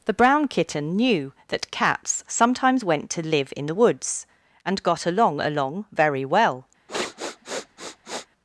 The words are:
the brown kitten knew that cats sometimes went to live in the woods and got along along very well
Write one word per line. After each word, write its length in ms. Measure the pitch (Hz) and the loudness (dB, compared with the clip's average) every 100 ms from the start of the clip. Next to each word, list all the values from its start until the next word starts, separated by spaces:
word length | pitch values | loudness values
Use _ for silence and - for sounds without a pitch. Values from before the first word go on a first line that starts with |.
the 80 | - | -4
brown 340 | 196 247 294 285 | 2 4 4 2
kitten 480 | - 160 151 147 | -2 -2 -4 -4
knew 360 | 190 254 185 135 _ _ | 0 2 0 -2 _ _
that 200 | - - | -8 -8
cats 540 | - 196 - - - - | -2 0 -2 -4 -8 -6
sometimes 560 | - 240 254 262 262 | 2 2 4 2 2
went 280 | 202 147 - | 0 -2 -2
to 180 | - 160 | -8 0
live 240 | 156 139 | 0 0
in 120 | - 147 | -6 -6
the 80 | |
woods 560 | 170 233 139 - - - _ _ _ | 4 4 2 -6 -8 -12 _ _ _
and 200 | - 196 | -6 -2
got 240 | - 160 175 | 0 0 0
along 340 | 180 226 147 | 2 2 2
along 440 | 151 147 135 175 208 | -2 -2 -2 -4 -8
very 340 | - 151 135 135 | 0 2 2 0
well 420 | 180 220 127 _ _ _ - - - - - - - - _ - - - - - _ | 2 2 0 _ _ _ -8 -8 -10 -14 -14 -12 -12 -12 _ -18 -18 -14 -14 -14 _